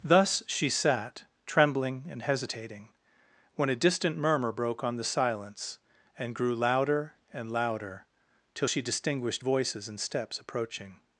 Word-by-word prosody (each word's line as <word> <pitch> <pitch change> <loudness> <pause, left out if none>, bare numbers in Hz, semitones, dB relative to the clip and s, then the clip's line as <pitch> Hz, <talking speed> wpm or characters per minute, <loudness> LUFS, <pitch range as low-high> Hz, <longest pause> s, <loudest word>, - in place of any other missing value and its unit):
Thus 190 +4 +7
she - - +1
sat, - - +1 0.2
trembling 135 -3 +3
and - - -10
hesitating, 115 -6 -3 0.7
when 145 -2 +1
a 130 - +2
distant 175 +4 +3
murmur 150 -6 +2
broke 120 +2 -3
on 120 -1 -1
the 115 - -5
silence, 105 -4 -1 0.4
and 120 -2 -6
grew 125 0 0
louder 135 +6 +2 0.2
and 115 -1 -8
louder, 110 -5 -3 0.5
till - - -1
she - - +2
distinguished 130 -5 -2
voices 130 -5 0
and 105 -1 -11
steps - - -3
approaching. 100 -5 -7
125 Hz, 140 wpm, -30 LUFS, 115-140 Hz, 0.7 s, Thus